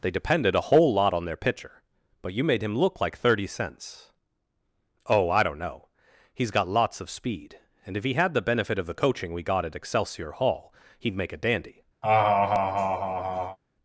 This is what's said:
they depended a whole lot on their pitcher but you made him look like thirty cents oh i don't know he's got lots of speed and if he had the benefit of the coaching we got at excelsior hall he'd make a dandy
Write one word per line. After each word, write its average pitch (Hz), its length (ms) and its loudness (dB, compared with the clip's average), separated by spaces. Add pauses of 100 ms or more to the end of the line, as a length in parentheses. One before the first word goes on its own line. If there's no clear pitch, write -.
they 92 100 -2
depended 101 440 0
a 87 120 2
whole 151 260 6
lot 98 200 4
on 87 120 -2
their 82 120 -6
pitcher - 460 -4 (380)
but 92 120 -8
you 113 80 -2
made 131 200 2
him 107 140 -2
look 175 260 0
like 87 160 -4
thirty 104 280 2
cents - 640 -10 (960)
oh 101 220 4
i 98 140 4
don't 76 160 -2
know 85 300 -10 (460)
he's 117 160 -2
got 95 200 0
lots 107 320 0
of 87 80 -12
speed 95 460 -8 (280)
and 98 140 -6
if 104 60 -6
he 131 100 -2
had 170 180 0
the 127 100 0
benefit 107 360 0
of 90 80 -4
the 82 80 -8
coaching 101 400 0
we 87 80 -6
got 92 240 -2
at 78 100 -10
excelsior 85 560 -6
hall - 400 -2 (260)
he'd 101 180 -4
make 90 180 -4
a - 20 -12
dandy 107 480 -4 (2000)